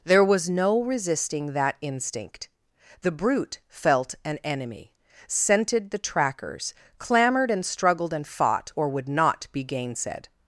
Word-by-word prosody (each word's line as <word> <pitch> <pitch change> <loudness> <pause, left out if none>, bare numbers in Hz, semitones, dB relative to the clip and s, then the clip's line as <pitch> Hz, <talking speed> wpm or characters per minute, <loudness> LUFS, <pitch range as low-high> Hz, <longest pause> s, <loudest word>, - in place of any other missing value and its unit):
There 185 +4 +8
was 195 -3 +3
no 190 +6 +3
resisting 165 - -2
that 140 -1 +1
instinct. 135 -3 -7 0.5
The 180 - +1
brute 215 - -1
felt 130 0 +1
an 150 -1 -5
enemy, 130 -7 -7 0.3
scented 210 0 +3
the 210 - -4
trackers, - - -2 0.2
clamored 245 +1 +4
and 190 -4 -1
struggled 175 -2 +1
and 150 -2 -4
fought, - - 0
or 150 -2 0
would 140 -1 -5
not 160 +3 +2
be 140 -2 -5
gainsaid. 125 -3 -6
170 Hz, 135 wpm, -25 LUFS, 140-205 Hz, 0.5 s, There